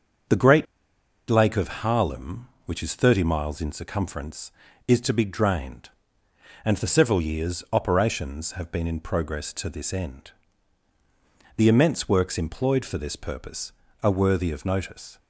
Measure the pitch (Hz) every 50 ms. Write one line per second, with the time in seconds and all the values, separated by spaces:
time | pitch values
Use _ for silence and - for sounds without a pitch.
0 | _ _ _ _ _ _ 113 98 120 131 147 160 - _ _ _ _ _ _ _
1 | _ _ _ _ _ - 117 110 110 107 - 107 85 - - - - 110 117 120
2 | 101 78 65 62 65 73 95 117 123 - _ _ _ - 87 - - 76 - -
3 | - 123 120 101 85 82 80 78 76 78 73 - 80 73 - - - - - 104
4 | 92 - - 78 69 78 - - - - _ _ - - _ _ _ - 123 120
5 | - - 117 110 110 98 87 - 110 101 92 78 67 65 60 62 - - _ _
6 | _ _ _ _ _ _ _ _ _ - - - - 110 104 - - 90 - 160
7 | 151 117 107 90 80 78 78 78 80 87 87 - - _ - 110 - - 90 90
8 | 104 113 - - 78 67 69 78 78 - - 92 85 - - 87 82 82 82 80
9 | - - 95 87 80 76 78 76 71 - - - - 82 78 78 73 - - 92
10 | 90 73 65 67 _ - _ _ _ _ _ _ _ _ _ _ _ _ _ _
11 | _ _ _ _ _ _ _ _ _ _ _ - 110 110 113 123 151 170 127 -
12 | - - 104 92 92 - - - 82 80 - - 127 131 135 135 127 - - 76
13 | 76 73 - - - 76 69 62 - - - - - - _ _ _ _ _ _
14 | - 104 95 92 98 95 98 85 90 85 76 65 - 90 95 98 85 - - -
15 | - - - _ _